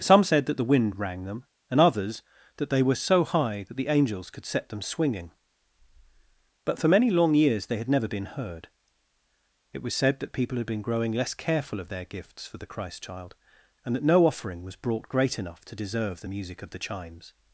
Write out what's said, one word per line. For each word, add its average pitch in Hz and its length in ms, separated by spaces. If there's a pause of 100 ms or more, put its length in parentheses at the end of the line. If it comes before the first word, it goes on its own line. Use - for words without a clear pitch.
Some 196 220
said 151 240
that 147 100
the 123 80
wind 117 320
rang 92 280
them, 104 200 (240)
and 127 100
others, 110 440 (340)
that 143 140
they 135 100
were 131 140
so 180 280
high 110 440
that - 100
the 131 100
angels 123 440
could - 160
set - 220
them 107 120
swinging. 104 500 (1300)
But - 140
for 165 80
many 214 240
long 170 240
years 135 320
they 117 100
had 113 120
never 131 180
been 101 180
heard. 95 420 (1040)
It 135 100
was 120 120
said 135 240
that - 140
people 123 240
had 117 100
been 110 140
growing 117 320
less 120 200
careful 143 460
of 90 80
their 92 180
gifts - 420
for - 100
the 98 80
Christ - 380
Child, 92 320 (500)
and 123 100
that 127 80
no 170 220
offering 92 380
was 92 120
brought 113 340
great 131 300
enough 87 260
to - 120
deserve 104 440
the - 80
music 92 340
of 98 80
the 92 100
chimes. 87 540 (200)